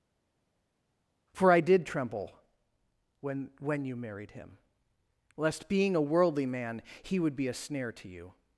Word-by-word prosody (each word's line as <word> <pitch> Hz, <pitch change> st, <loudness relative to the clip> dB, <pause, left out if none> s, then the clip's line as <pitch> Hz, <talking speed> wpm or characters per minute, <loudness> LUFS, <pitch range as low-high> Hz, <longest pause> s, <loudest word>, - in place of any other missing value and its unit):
For 190 Hz, -2 st, +6 dB
I 175 Hz, -1 st, +9 dB
did 185 Hz, +1 st, +5 dB
tremble 130 Hz, -6 st, -5 dB, 0.9 s
when 135 Hz, -1 st, -6 dB
when 145 Hz, 0 st, -3 dB
you 130 Hz, -2 st, -7 dB
married 105 Hz, -4 st, -11 dB
him, -, -, -19 dB, 0.8 s
lest 155 Hz, +1 st, -2 dB
being 195 Hz, -2 st, +2 dB
a 160 Hz, -, +4 dB
worldly 150 Hz, -2 st, +3 dB
man, 120 Hz, -3 st, -6 dB, 0.2 s
he 190 Hz, -1 st, -2 dB
would 155 Hz, -5 st, 0 dB
be 135 Hz, -2 st, -2 dB
a 125 Hz, -, -3 dB
snare 130 Hz, -3 st, -6 dB
to 105 Hz, -, -17 dB
you." 90 Hz, 0 st, -17 dB
140 Hz, 145 wpm, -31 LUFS, 120-165 Hz, 0.9 s, I